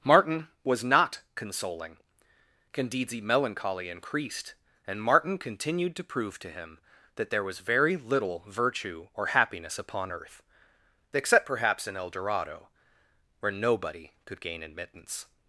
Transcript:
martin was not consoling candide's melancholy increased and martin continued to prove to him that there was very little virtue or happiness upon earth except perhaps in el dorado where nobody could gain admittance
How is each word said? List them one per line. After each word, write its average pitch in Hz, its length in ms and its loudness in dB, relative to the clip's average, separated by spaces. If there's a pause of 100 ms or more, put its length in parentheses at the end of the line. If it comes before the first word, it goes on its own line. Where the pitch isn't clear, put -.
martin 160 440 6 (160)
was 123 200 2
not 143 380 4 (140)
consoling 85 600 -8 (760)
candide's 123 480 -4
melancholy 104 680 0
increased - 680 -8 (320)
and 101 140 -6
martin 160 360 4
continued 170 580 -2
to 185 80 -8
prove 110 360 -4
to - 100 -12
him 80 300 -12 (380)
that 110 120 -2
there 107 140 2
was 95 160 -4
very 143 360 4
little 110 520 -2
virtue 101 680 -2
or 104 140 -2
happiness 92 500 2
upon 95 340 -6
earth - 320 -10 (680)
except - 340 4
perhaps 113 400 0
in 95 120 -8
el 90 120 -6
dorado 92 600 -4 (720)
where 101 100 0
nobody 98 600 -2 (120)
could - 160 -12
gain 85 240 -10
admittance 82 600 -12 (240)